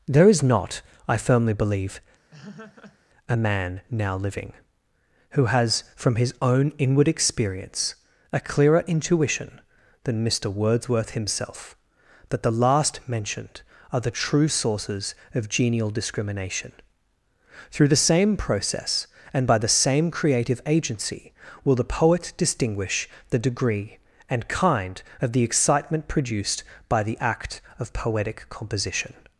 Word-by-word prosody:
There 160 +7 +9
is 205 -8 +6
not, 125 -8 +1 0.3
I 120 - +2
firmly 115 0 +3
believe, 100 -2 -3 1.3
a 120 - 0
man 100 -5 -1
now 105 -5 -3
living, 100 +1 -7 0.8
who 140 -3 +2
has, 115 -3 +3
from 130 -5 0
his 120 +2 0
own 135 +3 +3
inward 140 +2 +4
experience, 115 -11 0 0.4
a - - 0
clearer 150 +4 +4
intuition, 160 -4 0 0.4
than 110 +1 -2
Mister 115 -1 0
Wordsworth 115 +1 0
himself, 105 -4 -5 0.5
that - - -3
the 120 - +2
last 125 +5 +3
mentioned 110 -4 -6 0.3
are 125 - 0
the 120 0 -3
true 150 +5 +2
sources 105 -5 -2 0.2
of 115 -5 -4
genial 115 -1 +1
discrimination. 100 -3 -5 1.0
Through 150 -1 +4
the 155 - +5
same 185 +8 +5
process 100 - -1 0.3
and 130 -2 0
by 115 -3 +5
the 115 - -3
same 145 - +5
creative 130 -6 0
agency 150 -7 -2 0.3
will 135 -2 +3
the 125 - 0
poet 170 +5 +2
distinguish 110 - -1 0.2
the 130 - +1
degree 115 -4 -2 0.3
and 120 -6 -3
kind 115 - 0 0.2
of 130 -3 -1
the 125 - +3
excitement 145 +6 +2
produced 115 -10 -2 0.2
by 110 - +2
the 110 - -4
act - - -3 0.2
of - - -8
poetic 110 -1 -4
composition. 105 -3 -4
120 Hz, 130 wpm, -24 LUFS, 105-145 Hz, 1.3 s, There